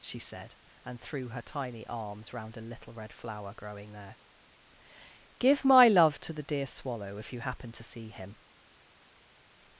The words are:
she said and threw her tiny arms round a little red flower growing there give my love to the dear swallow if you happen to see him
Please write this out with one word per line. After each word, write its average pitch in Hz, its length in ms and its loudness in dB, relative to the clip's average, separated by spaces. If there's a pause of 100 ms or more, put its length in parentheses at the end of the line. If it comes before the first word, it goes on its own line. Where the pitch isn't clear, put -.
she - 160 -8
said 113 380 -8 (280)
and - 160 -8
threw 131 300 -4
her 117 140 -6
tiny 123 420 -6
arms 107 480 -6
round 110 240 -6
a 113 40 -8
little 113 300 -10
red 110 220 -10
flower 107 400 -8
growing 104 380 -10
there 104 260 -12 (1200)
give 269 260 6
my 254 240 10
love 170 320 8
to - 100 -6
the 151 120 -6
dear 143 240 -2
swallow 104 500 -4
if 107 160 -8
you 123 80 -6
happen 127 320 -6
to - 100 -10
see 113 240 -10
him 101 300 -12 (1400)